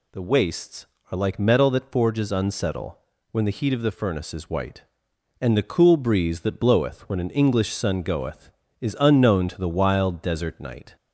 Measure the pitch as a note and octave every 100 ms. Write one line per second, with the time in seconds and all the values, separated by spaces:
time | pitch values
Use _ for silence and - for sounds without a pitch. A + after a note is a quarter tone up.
0 | _ G2+ F#2 C3+ F2+ - - - - _
1 | _ F#2 G2 - G#2 B2 C#3 B2+ - B2+
2 | A2+ A2 G2+ F#2+ G2 - E2 B1+ G1+ -
3 | _ _ _ A2+ G#2 - C#3+ B2+ A#2 -
4 | G2+ D#2 - D#2+ - D#2 B1 - _ _
5 | _ _ _ _ B2+ G#2+ - - F3 E3
6 | A#2+ G2+ E2+ E2 A2 - A#2+ G#2 C#2 -
7 | - F#2 F2 C#3+ C#3+ A#2+ G#2 - G#2+ F#2+
8 | F2 D#2+ C2 - - _ _ _ A2+ -
9 | C#3+ C#3+ B2 F#2+ F2+ - F2+ E2+ F#2+ G2
10 | F#2+ E2+ F2+ E2 E2 - C#2 B1+ - _
11 | _